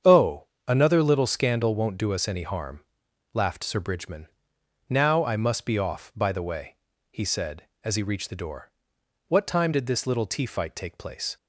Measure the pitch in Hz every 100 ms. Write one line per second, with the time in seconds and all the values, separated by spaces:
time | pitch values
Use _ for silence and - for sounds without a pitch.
0 | 185 180 95 71 _ _ - 127 151 170
1 | 151 139 127 - 127 117 113 107 110 95
2 | 107 92 - 90 82 92 71 76 _ _
3 | _ _ _ 113 95 - - 107 90 90
4 | - 78 80 _ _ _ _ _ _ 127
5 | 151 160 135 110 113 120 - 107 95 80
6 | - - 101 92 87 80 78 _ _ _
7 | _ - 101 - 82 76 _ _ 117 104
8 | 101 101 - 90 85 69 - _ _ _
9 | _ _ _ 185 202 175 165 143 123 123
10 | 127 120 107 - 127 - 82 - 85 -
11 | 80 - - -